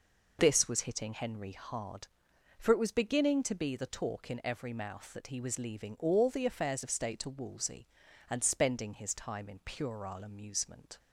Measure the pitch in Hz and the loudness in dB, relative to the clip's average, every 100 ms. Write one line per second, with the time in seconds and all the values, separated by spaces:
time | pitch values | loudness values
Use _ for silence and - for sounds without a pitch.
0 | _ _ _ - 160 - - 117 - - | _ _ _ 6 8 8 2 0 -2 -6
1 | 110 107 117 110 98 95 - 120 101 95 | -6 -4 -6 -4 -8 -10 -8 -6 -6 -10
2 | - _ _ _ _ - - 214 220 - | -16 _ _ _ _ -2 4 6 6 2
3 | 214 294 285 277 - 190 147 127 131 - | 4 4 6 4 2 -2 -2 -2 -6 -2
4 | 139 113 - 120 - 120 123 113 104 98 | -4 -4 -6 -4 -2 -4 -6 -6 -6 -8
5 | - - - 127 123 117 120 107 104 107 | -12 -14 -8 -4 -4 -4 -4 -6 -8 -2
6 | 165 190 254 269 247 - 151 135 135 - | 4 6 6 2 -2 0 -2 -2 -2 -2
7 | 117 110 139 135 117 104 - - - _ | -2 -4 -6 -6 -8 -4 -6 -6 -16 _
8 | - - - 123 - - 139 120 107 101 | -20 -20 -6 0 0 4 4 4 -4 -6
9 | 107 - - 104 101 98 - - 139 110 | -6 -6 -6 -6 -8 -12 -12 -6 -4 -4
10 | 98 95 104 101 104 101 - - - - | -8 -8 -10 -12 -4 -4 -4 -8 -18 -20
11 | _ | _